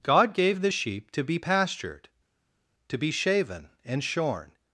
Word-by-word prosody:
God 225 -1 +6
gave 190 0 +3
the 200 0 +3
sheep 110 - -3
to 145 - -3
be 165 +4 -1
pastured, 190 +3 -1 0.8
to - - -4
be 155 +1 -1
shaven 175 - 0
and 130 +3 -3
shorn. 135 - -3
165 Hz, 150 wpm, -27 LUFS, 125-190 Hz, 0.8 s, God